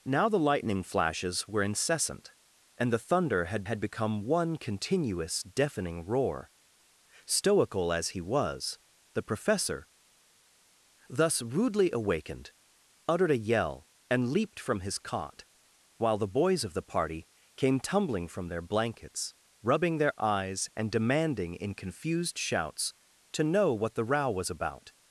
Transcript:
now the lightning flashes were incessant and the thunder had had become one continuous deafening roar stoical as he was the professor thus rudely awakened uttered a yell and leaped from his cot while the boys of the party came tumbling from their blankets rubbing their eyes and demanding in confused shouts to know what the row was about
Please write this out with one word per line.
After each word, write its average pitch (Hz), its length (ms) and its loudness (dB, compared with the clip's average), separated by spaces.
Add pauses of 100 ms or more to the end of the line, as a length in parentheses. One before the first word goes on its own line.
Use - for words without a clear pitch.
now 151 240 2
the 208 100 2
lightning 139 420 2
flashes 90 640 -2
were 104 140 0
incessant - 720 -2 (420)
and 120 160 2
the 117 140 0
thunder 139 400 2
had 101 180 -4
had 110 180 -4
become 107 460 -2
one 165 320 0
continuous 104 880 -2
deafening 90 640 -2
roar 104 440 -2 (760)
stoical 110 680 4
as 82 160 0
he 95 120 -6
was 85 580 -2 (340)
the 110 80 -2
professor 107 680 -2 (1200)
thus 160 320 0
rudely 190 500 2
awakened 87 600 -2 (580)
uttered 170 220 4
a 139 60 4
yell 101 500 0 (240)
and 123 200 2
leaped 208 280 0
from 107 220 -2
his 95 180 -6
cot - 460 -8 (520)
while 110 220 2
the 104 80 0
boys 151 360 2
of 90 120 -6
the 92 80 0
party 80 440 -2 (280)
came 131 240 2
tumbling 127 480 0
from 90 220 -8
their 85 120 -4
blankets 104 720 -2 (300)
rubbing 156 340 2
their 147 160 4 (100)
eyes 95 540 0
and 110 140 -2
demanding 113 640 0
in 98 180 -6
confused 165 640 -4
shouts - 560 -4 (400)
to 160 100 0
know 165 300 2
what 110 220 -2
the 117 100 0
row 139 240 0
was 92 220 -2
about 78 420 -6 (180)